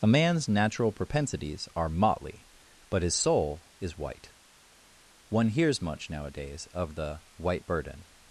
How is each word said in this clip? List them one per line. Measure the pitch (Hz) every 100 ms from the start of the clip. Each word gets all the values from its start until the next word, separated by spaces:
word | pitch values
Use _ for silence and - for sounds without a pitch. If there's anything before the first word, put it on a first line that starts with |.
A | 107
man's | 139 165 170 135
natural | 104 107 - 113
propensities | - 90 147 143 76 76 78 - 82
are | 82
motley, | 82 107 - 73 - - - - - -
but | 98
his | 85
soul | - 160 151 76 73 - -
is | 92 -
white. | 71 - - - - - - - - - - - -
One | 107 113
hears | 117 160 135
much | 85 71 -
nowadays | 76 73 71 69 71 -
of | 87 82 76
the | 76 73 - -
"white | 85 90
burden." | - 85 69 - - - -